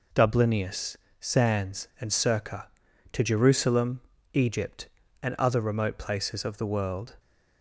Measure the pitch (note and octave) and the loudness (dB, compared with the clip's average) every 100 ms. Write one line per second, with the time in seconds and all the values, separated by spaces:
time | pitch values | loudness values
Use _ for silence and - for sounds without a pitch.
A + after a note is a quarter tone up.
0 | _ - A2 A#2+ A#2+ A2 F#2 - - - | _ 2 4 4 4 2 -2 -8 -10 -12
1 | _ _ - C3+ A#2 G#2+ F#2+ G2 - _ | _ _ 0 2 4 2 -2 -8 -14 _
2 | A2 - B2 A2 - F#2+ - _ _ _ | -4 -2 0 0 -4 -12 -14 _ _ _
3 | - - A2+ A2 B2+ C3+ C3 A#2+ B2 B2+ | -10 -4 0 6 6 6 2 2 0 -6
4 | _ _ _ C#3+ B2 G#2+ F#2+ - - _ | _ _ _ 0 0 -2 -6 -10 -20 _
5 | _ _ C3 B2 B2+ A#2+ A2 G#2+ G#2+ - | _ _ -8 0 0 0 -2 -2 -4 -4
6 | - G2+ - G2+ A2+ G#2+ G#2+ G#2 F#2+ F#2 | -6 -4 -4 -6 -8 -6 -4 -2 -2 -6
7 | A#2+ - _ _ _ _ | -10 -18 _ _ _ _